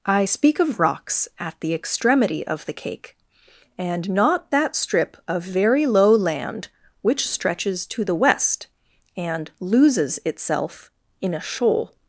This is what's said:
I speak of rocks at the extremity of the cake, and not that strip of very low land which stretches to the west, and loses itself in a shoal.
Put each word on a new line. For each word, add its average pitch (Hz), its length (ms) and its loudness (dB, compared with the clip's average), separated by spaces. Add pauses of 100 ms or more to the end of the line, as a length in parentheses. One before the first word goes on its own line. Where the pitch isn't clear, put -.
I 196 200 2
speak 294 360 2
of 311 200 0
rocks - 480 -2 (120)
at 165 200 -10
the 160 140 -2
extremity 233 720 0
of - 180 -6
the 151 80 -8
cake, - 440 -12 (600)
and 175 320 -4
not 247 420 2
that 285 240 0
strip - 420 0 (100)
of 170 160 -4
very 208 420 2
low 208 260 6
land 170 580 0 (320)
which 269 260 0
stretches - 600 -4
to - 160 -6
the 180 120 0
west, - 520 0 (500)
and 165 420 -6
loses 220 640 4
itself - 680 -4 (300)
in 180 140 -2
a 151 80 -6
shoal. - 520 0 (160)